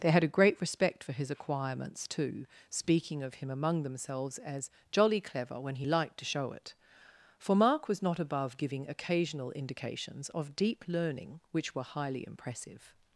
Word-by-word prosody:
They 170 -3 +6
had 175 +1 +8
a 160 +1 +1
great 195 +1 +9
respect 180 +1 +1
for 140 - -6
his 140 +1 -4
acquirements 140 -3 -4
too, - - -3 0.2
speaking 165 -3 +2
of 130 -3 -7
him 135 +2 -7
among 155 +4 +1
themselves 130 0 -5
as 140 -3 -6 0.2
'jolly 215 0 +6
clever 125 -7 -6
when 135 +1 -5
he 135 +1 -5
liked 160 +2 +2
to - - -2
show 140 -4 -1
it'; - - -14 0.6
for 195 - +4
Mark 240 +6 +6
was 200 -2 0
not 175 -1 +1
above 135 -5 -2
giving 140 -1 -3
occasional 150 -3 -1
indications 135 0 -6
of 145 -4 -4
deep 205 +7 +1
learning 165 -3 -2
which 160 -2 -2
were 130 - -2
highly 135 0 -5
impressive. 125 -3 -11
145 Hz, 175 wpm, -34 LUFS, 135-170 Hz, 0.6 s, great